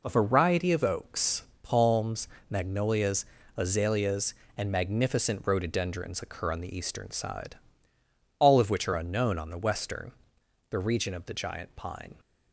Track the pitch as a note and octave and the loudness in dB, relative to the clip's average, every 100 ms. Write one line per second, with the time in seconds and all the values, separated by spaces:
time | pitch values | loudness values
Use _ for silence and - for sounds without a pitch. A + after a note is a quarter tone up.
0 | - A#2+ G#2+ C3 F3 F3 F3+ E3 A#2 F2+ | 2 2 4 4 6 2 2 2 2 0
1 | - - - - - _ - A#2+ A#2 A2+ | -6 -4 -4 -4 -10 _ 0 4 6 4
2 | A2 A2 - - - G2+ F#2 G2 G#2+ A2 | 0 -6 -10 -16 -6 -4 -2 0 2 2
3 | G2+ G2 - - - - F#2 G2 G#2+ G#2+ | 2 0 -6 -18 -14 -4 0 2 2 2
4 | G2+ G2+ - - - - G2+ F#2 F#2 G#2+ | 0 0 -4 -8 -16 -6 -2 0 0 0
5 | B2+ B2+ - G2+ - G2 F2 F#2 F2+ F2 | 0 0 -2 -2 0 0 0 -2 -2 -4
6 | - F#2 - - E2+ E2 F2+ F#2 - G2 | -8 -10 -10 -6 -4 -4 -6 -6 -8 -8
7 | G2 - - G1+ - - _ _ _ _ | -10 -8 -8 -8 -10 -14 _ _ _ _
8 | _ _ _ _ C#3+ C3+ G#2 G2 - F2 | _ _ _ _ 6 8 4 0 0 -2
9 | E2+ G2 B2 E2 D#2+ F2 G#2+ G#2 - - | -2 0 0 -2 -4 -2 -2 -2 -6 -8
10 | - - _ _ _ _ _ G#2 G2+ A#2 | -10 -18 _ _ _ _ _ -2 0 0
11 | - F2+ F2 - F2+ E2+ F2 - F#2 - | 0 -6 -8 -8 -6 -8 -12 -10 -10 -10
12 | - - _ _ _ | -14 -18 _ _ _